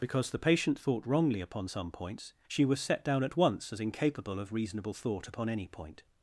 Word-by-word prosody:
Because 125 0 0
the - - -3
patient 160 -2 +4
thought 130 -5 0
wrongly 140 - +3
upon 95 +2 -6
some 95 -2 -6
points, - - -10 0.2
she 145 - +3
was 140 0 +3
set 140 - 0
down 140 -2 +2
at 135 +5 -1
once 170 -7 +3
as 110 - -7
incapable 110 -2 -1
of 100 +1 -8
reasonable 110 -1 -3
thought 105 -6 -4
upon 115 -1 -4
any 110 -5 -3
point. 80 -4 -15
115 Hz, 210 wpm, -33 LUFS, 100-140 Hz, 0.2 s, patient